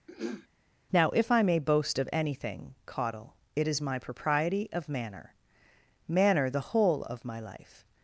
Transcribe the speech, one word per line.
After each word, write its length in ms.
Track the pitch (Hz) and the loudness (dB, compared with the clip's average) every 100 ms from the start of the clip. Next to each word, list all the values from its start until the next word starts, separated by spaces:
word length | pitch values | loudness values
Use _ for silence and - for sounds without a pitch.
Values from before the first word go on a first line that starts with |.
| - - 113 202 _ _ _ _ _ | -20 -8 -8 -8 _ _ _ _ _
Now, 180 | 180 165 | 2 4
if 200 | - 226 | 2 2
I 140 | 240 | 4
may 160 | 196 170 | 4 2
boast 400 | 147 151 147 - | 4 2 2 -2
of 100 | 135 | -2
anything, 640 | 160 156 135 110 98 - - - | -2 -2 -4 -8 -8 -14 -18 -10
Caudle, 480 | - 117 110 113 _ _ - | -4 -4 -4 -16 _ _ -2
it 120 | 151 | 0
is 140 | 139 | 0
my 180 | 147 127 | -2 -4
propriety 680 | - 123 - 147 165 202 214 | -6 -6 0 2 2 0 -2
of 160 | - 156 | -6 -4
manner 460 | 139 113 98 - _ _ _ _ _ _ _ - | -4 -4 -10 -16 _ _ _ _ _ _ _ 0
manner 420 | 175 202 170 131 | 4 6 4 2
the 100 | 139 | 0
whole 440 | - 226 202 143 | 0 2 4 2
of 200 | - 120 | -2 -8
my 140 | 120 113 | -8 -8
life. 500 | 107 98 - - _ _ | -10 -12 -18 -20 _ _